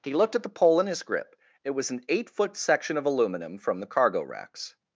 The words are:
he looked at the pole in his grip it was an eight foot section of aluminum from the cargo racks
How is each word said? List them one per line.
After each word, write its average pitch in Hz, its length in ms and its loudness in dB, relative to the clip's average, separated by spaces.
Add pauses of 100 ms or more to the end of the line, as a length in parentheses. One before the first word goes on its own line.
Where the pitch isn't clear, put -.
he 135 100 -6
looked 214 220 2
at 233 80 0
the 208 60 -10
pole 165 300 6
in 104 80 0
his 160 160 -6
grip - 320 -6 (280)
it 139 80 -4
was 135 200 -4
an 123 180 -6
eight 202 200 -2
foot 202 280 -2
section 156 400 0
of 139 80 -4
aluminum 98 520 0
from 98 220 -2
the 101 60 -6
cargo 101 380 2
racks - 520 -14 (200)